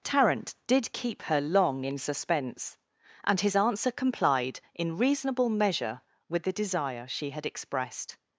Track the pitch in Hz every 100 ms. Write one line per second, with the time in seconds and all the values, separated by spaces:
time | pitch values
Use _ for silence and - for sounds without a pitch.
0 | - 277 214 135 - - - 262 226 -
1 | 240 - - 151 147 190 170 135 135 139
2 | - 143 - 160 127 - - - _ _
3 | _ - - 196 202 196 220 208 254 -
4 | 262 - 160 131 127 - _ - 170 165
5 | 262 285 262 247 240 214 208 - 113 123
6 | _ _ _ 165 185 180 208 175 139 120
7 | 127 - 143 143 147 - - 135 127 -
8 | - - _